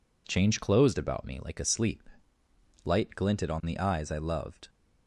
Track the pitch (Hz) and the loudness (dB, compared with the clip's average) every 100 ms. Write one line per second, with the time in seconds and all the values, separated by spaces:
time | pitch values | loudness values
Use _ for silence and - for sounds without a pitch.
0 | _ _ - 90 101 110 - 101 139 82 | _ _ -4 2 4 2 2 6 6 2
1 | 73 62 55 65 80 - - - 110 - | -4 -6 -8 -10 -10 -6 -4 0 0 -2
2 | - - _ _ _ _ _ _ - 90 | -14 -20 _ _ _ _ _ _ 0 0
3 | - - 95 101 76 80 82 - 98 82 | 0 -2 0 0 -2 -2 -4 -2 -2 -2
4 | 76 76 80 80 - - - _ _ _ | -4 -4 -2 -4 -6 -14 -20 _ _ _